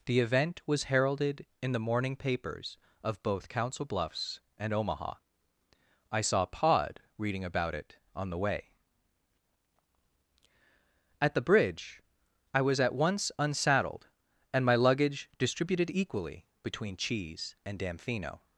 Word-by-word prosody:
The 125 Hz, -2 st, +3 dB
event 130 Hz, +8 st, +2 dB
was 145 Hz, -2 st, +1 dB
heralded 140 Hz, +2 st, +2 dB, 0.2 s
in 130 Hz, 0 st, -1 dB
the 120 Hz, -, +1 dB
morning 120 Hz, +4 st, 0 dB
papers 130 Hz, -2 st, -4 dB, 0.3 s
of 110 Hz, -2 st, -3 dB
both 100 Hz, -4 st, -2 dB
Council 125 Hz, +5 st, -3 dB
Bluffs 90 Hz, -, -3 dB, 0.2 s
and 105 Hz, +1 st, -3 dB
Omaha; 105 Hz, -2 st, -2 dB, 1.0 s
I -, -, +1 dB
saw -, -, +3 dB
Pod -, -, +2 dB, 0.2 s
reading 105 Hz, -3 st, -3 dB
about 85 Hz, -2 st, -2 dB
it 75 Hz, -, -11 dB, 0.2 s
on 95 Hz, 0 st, -5 dB
the 85 Hz, -, -6 dB
way. 100 Hz, +2 st, -2 dB, 2.5 s
At -, -, +3 dB
the -, -, +3 dB
bridge, -, -, +4 dB, 0.5 s
I 135 Hz, -, +5 dB
was 135 Hz, 0 st, +3 dB
at 125 Hz, -1 st, +4 dB
once 180 Hz, +8 st, +2 dB
unsaddled, 145 Hz, -1 st, +2 dB, 0.5 s
and 130 Hz, -1 st, +3 dB
my 120 Hz, -1 st, +7 dB
luggage 135 Hz, +3 st, +4 dB
distributed 170 Hz, +7 st, +1 dB
equally 155 Hz, -, -3 dB, 0.2 s
between 100 Hz, -4 st, -6 dB
Cheese 90 Hz, -5 st, -4 dB
and 100 Hz, 0 st, -8 dB
Damfino. 95 Hz, +3 st, -5 dB
125 Hz, 130 wpm, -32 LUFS, 100-140 Hz, 2.5 s, my